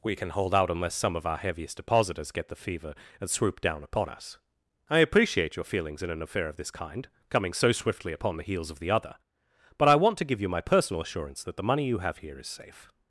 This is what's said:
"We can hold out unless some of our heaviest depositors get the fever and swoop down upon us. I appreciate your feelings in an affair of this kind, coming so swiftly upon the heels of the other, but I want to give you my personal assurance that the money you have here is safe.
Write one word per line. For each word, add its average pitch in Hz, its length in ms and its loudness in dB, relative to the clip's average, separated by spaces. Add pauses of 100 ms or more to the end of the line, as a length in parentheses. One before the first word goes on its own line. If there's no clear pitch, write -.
"We 104 120 -2
can 90 160 -8
hold 95 240 0
out 92 160 6
unless 85 240 -2
some 95 200 0
of 82 100 -4
our 80 120 -2
heaviest 85 400 -6
depositors 92 540 0
get - 180 -6
the 87 60 -10
fever 80 400 -8 (240)
and 95 100 -6
swoop - 320 0
down 78 220 -2
upon - 260 0
us. - 280 -16 (520)
I 156 100 6
appreciate 156 560 4
your 87 100 -6
feelings 78 380 -4
in 87 60 -4
an 80 120 -4
affair 80 280 -4
of 78 80 -10
this - 140 -8
kind, 80 360 -10 (220)
coming 95 240 0
so - 180 4
swiftly 104 400 -2
upon 82 260 -2
the 85 60 -8
heels 87 260 -4
of 80 100 -12
the 82 120 -2
other, - 240 0 (600)
but 147 100 6
I 147 80 10
want 196 220 4
to 175 80 -2
give 123 160 0
you 98 80 0
my 85 120 0
personal 101 400 4
assurance 73 420 -6
that - 120 -8
the - 80 -6
money 139 220 2
you 120 140 0
have 90 180 -4
here 71 220 -12
is - 80 -14
safe. - 440 -18 (180)